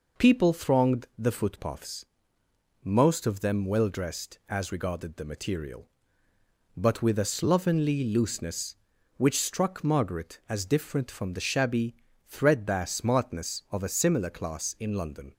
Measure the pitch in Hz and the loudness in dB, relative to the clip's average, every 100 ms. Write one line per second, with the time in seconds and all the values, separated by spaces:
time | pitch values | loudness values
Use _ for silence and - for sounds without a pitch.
0 | _ _ 247 247 175 165 - 131 127 120 | _ _ 6 8 4 2 2 4 4 2
1 | - - 113 - 104 - 78 65 - - | -4 -2 -2 0 -4 -4 -10 -10 -12 -14
2 | - _ _ _ _ _ _ _ - 104 | -14 _ _ _ _ _ _ _ 0 4
3 | 156 160 117 98 101 101 95 107 107 90 | 4 4 -2 -2 -2 0 0 2 2 0
4 | 87 - - - - 101 90 92 92 85 | -6 -8 -14 -18 -6 -6 -4 -4 -4 -4
5 | 87 - 76 76 - 90 71 60 - _ | -8 -10 -10 -8 -4 -4 -6 -12 -18 _
6 | _ _ _ _ _ _ _ - 113 110 | _ _ _ _ _ _ _ 0 0 4
7 | 117 107 98 - - 180 180 165 147 143 | 2 2 -2 0 2 2 4 2 2 0
8 | 123 110 113 - 85 - - - _ _ | 0 2 0 -2 -8 -8 -10 -12 _ _
9 | _ - 131 - - - 190 - 147 151 | _ 0 2 2 -4 -2 -2 0 0 0
10 | 98 87 82 - - 107 92 151 - 143 | 0 -4 -8 -16 -8 -6 0 -2 0 -6
11 | 127 - 95 90 - 139 127 117 117 - | -6 -6 -6 -4 -2 0 0 0 -2 -8
12 | _ _ _ - 143 139 98 95 87 - | _ _ _ 2 4 4 0 -2 -2 -2
13 | 110 127 - 82 78 - _ 101 92 - | 2 2 0 -8 -8 -10 _ -6 -4 0
14 | 175 151 87 - 85 80 - - 107 101 | 2 2 -2 -6 -8 -6 -10 -6 -4 -4
15 | 82 76 67 | -4 -8 -16